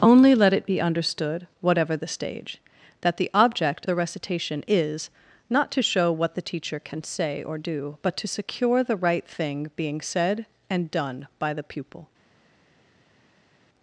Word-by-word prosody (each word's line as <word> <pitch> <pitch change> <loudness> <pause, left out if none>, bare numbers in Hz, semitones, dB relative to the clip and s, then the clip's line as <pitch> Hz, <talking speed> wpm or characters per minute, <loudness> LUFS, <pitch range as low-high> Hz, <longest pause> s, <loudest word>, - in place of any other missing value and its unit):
Only 255 +4 +11
let 200 -5 +7
it 195 - +1
be 190 -1 0
understood, 165 0 -1
whatever 170 -3 +2
the 155 - -7
stage, - - -7 0.4
that 175 -1 +1
the 185 - -1
object 200 -9 +4
the 180 - +1
recitation 170 -3 -3
is, 160 -6 0 0.4
not 285 +4 +3
to 270 -1 +2
show 180 -6 +3
what 165 0 -1
the 180 - -5
teacher 160 -3 -6
can 155 +1 -10
say 150 -4 -3
or 155 0 -7
do, 150 -2 -6
but 185 -3 -1
to - - -3
secure 245 +5 0
the 235 -3 -1
right 175 -2 0
thing 150 -1 -5
being 155 -2 -4
said 190 +8 -1 0.2
and 175 -4 -1
done 140 -5 -4
by 155 -1 -1
the 150 0 -6
pupil. 145 -1 -13
170 Hz, 160 wpm, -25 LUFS, 155-195 Hz, 0.4 s, Only